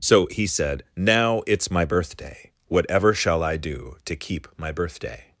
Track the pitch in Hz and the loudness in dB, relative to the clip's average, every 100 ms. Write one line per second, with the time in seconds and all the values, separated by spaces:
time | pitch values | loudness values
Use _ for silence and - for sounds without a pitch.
0 | - 107 87 - 104 - 76 69 - - | 6 6 6 -2 -2 0 -2 -2 -8 -2
1 | 98 113 117 113 104 101 - 90 82 87 | 2 4 2 0 0 0 0 0 2 0
2 | 85 - - - - _ _ 87 - 95 | -2 -10 -16 -16 -20 _ _ 0 2 2
3 | 104 104 95 82 80 80 76 64 62 80 | 2 2 0 0 0 -2 -6 -8 -12 -16
4 | - 82 - 82 - - 80 78 85 - | -10 -10 -6 -8 -8 -10 -8 -4 -6 -6
5 | 58 55 - _ | -12 -12 -20 _